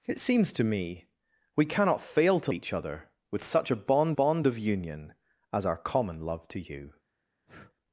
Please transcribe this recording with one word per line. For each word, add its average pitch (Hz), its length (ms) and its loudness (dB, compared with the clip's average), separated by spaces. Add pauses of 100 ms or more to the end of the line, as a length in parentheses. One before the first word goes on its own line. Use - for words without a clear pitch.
It - 140 -2
seems 240 360 4
to 127 100 2
me 92 420 -2 (500)
we 151 100 4
cannot 180 360 2
fail 175 380 2
to 143 120 -2
each 87 220 -4
other 80 340 -8 (240)
with 104 100 -2
such - 280 2
a 110 120 0
bond 147 360 2
bond 151 360 2
of 120 120 2
union 85 560 -4 (380)
as 101 140 -2
our 85 120 0
common 90 440 -4
love 82 280 -8
to 98 100 -8
you." 71 340 -14 (1000)